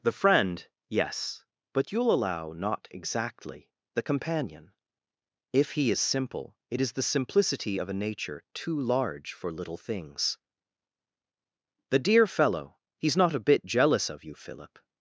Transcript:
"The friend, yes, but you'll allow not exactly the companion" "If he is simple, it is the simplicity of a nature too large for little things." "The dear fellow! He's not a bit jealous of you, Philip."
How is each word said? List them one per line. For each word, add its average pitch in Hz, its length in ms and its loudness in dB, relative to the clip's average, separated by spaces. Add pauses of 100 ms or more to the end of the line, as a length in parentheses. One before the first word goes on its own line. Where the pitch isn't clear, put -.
"The 117 80 2
friend, 110 560 2 (200)
yes, - 580 -4 (280)
but 139 180 0
you'll 233 200 2
allow 90 420 0
not 92 360 -4
exactly 98 800 -8 (220)
the 120 80 -2
companion" 135 720 -6 (800)
"If 139 200 4
he 139 180 2
is 95 100 2
simple, 123 560 -4 (140)
it 120 120 -2
is 131 120 0
the 131 100 -4
simplicity 123 800 0
of 90 100 -4
a 98 60 -4
nature 101 480 -6 (100)
too 160 260 -4
large 117 540 -2
for - 180 -6
little 85 260 -6
things." 80 600 -6 (1500)
"The 131 100 4
dear 214 280 6
fellow! 90 500 0 (220)
He's 151 180 0
not 175 180 4
a 127 40 -2
bit 135 260 4
jealous 123 440 2
of 76 140 -10
you, 76 120 -12
Philip." - 440 -16 (220)